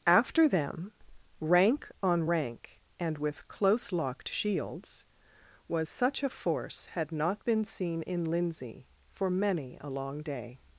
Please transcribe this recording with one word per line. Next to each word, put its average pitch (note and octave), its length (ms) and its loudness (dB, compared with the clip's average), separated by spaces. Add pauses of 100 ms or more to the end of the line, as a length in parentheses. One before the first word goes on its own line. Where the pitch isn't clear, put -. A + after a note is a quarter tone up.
After B3+ 400 6
them, F3 460 0 (460)
rank F3+ 500 4 (120)
on E3+ 260 2
rank D3+ 560 -4 (180)
and E3 180 -2
with D3 320 -4
close G3+ 420 2
locked D3 380 -2
shields, D#3+ 760 -4 (640)
was D#3+ 220 0
such - 360 0
a C4+ 60 0
force C3 580 -2
had E3 240 -4
not E3 340 0
been A3 200 2
seen E3 380 -4
in F3 240 -2
Lindsey E3 640 -2 (240)
for F#3+ 180 -2
many F3+ 520 0
a D3 80 -6
long C3+ 320 -4
day. B2+ 380 -8 (200)